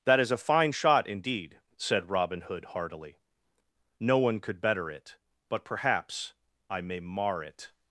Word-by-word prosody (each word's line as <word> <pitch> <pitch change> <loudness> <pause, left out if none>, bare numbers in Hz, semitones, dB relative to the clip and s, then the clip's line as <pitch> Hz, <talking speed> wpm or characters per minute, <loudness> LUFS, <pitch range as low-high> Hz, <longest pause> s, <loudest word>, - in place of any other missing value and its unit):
"That 130 0 +8
is 130 -1 +3
a 125 - +3
fine 155 +4 +4
shot 150 +2 +5
indeed," 100 - -5 0.2
said 85 - 0
Robin 90 -2 0
Hood - - -9
heartily. - - -8 0.8
"No 130 +3 +4
one 120 -4 +3
could 90 -2 -8
better 90 -7 +1
it; 75 - -14 0.3
but - - -3
perhaps - - -1 0.4
I 95 -2 -3
may 90 0 -6
mar 95 +2 -3
it." - - -15
100 Hz, 160 wpm, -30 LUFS, 90-130 Hz, 0.8 s, That